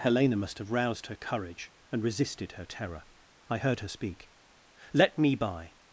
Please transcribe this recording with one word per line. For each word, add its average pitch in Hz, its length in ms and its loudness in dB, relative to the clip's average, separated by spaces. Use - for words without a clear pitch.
Helena 123 340 6
must 101 220 -2
have 104 140 -6
roused 120 360 0
her 107 80 -8
courage, 92 560 -8
and 117 100 -2
resisted 107 520 -2
her 90 120 -12
terror. 87 380 -10
I 113 100 0
heard 123 240 0
her 101 80 -8
speak: - 420 -8
"Let 170 260 4
me 143 160 4
by!" 87 380 -4